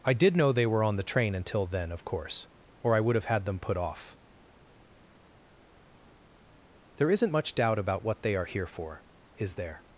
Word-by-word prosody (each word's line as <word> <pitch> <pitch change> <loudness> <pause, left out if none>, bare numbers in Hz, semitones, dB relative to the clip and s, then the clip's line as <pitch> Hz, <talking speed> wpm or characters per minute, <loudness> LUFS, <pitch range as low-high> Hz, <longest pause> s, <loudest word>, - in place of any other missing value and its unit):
I 130 - +4
did 180 +9 +5
know 150 -5 +6
they 120 -2 +3
were 110 -1 +2
on 105 -1 +2
the 100 - -2
train 105 0 +1
until 95 +2 -2
then, 90 -2 -4
of 85 -3 -10
course, - - -3 0.3
or 115 -1 +3
I - - +5
would 115 +2 +2
have 115 - 0
had 110 -4 0
them 100 -2 -4
put 100 0 -3
off. 90 0 -7 2.8
There 145 +4 +2
isn't 210 0 +4
much 155 0 0
doubt 110 -4 +2
about 95 +1 -2
what 110 0 -3
they 110 -3 +1
are 90 -2 -1
here - - -5
for, 80 -3 -11 0.3
is 100 -4 -3
there? 80 -3 -9
110 Hz, 190 wpm, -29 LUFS, 95-120 Hz, 2.8 s, know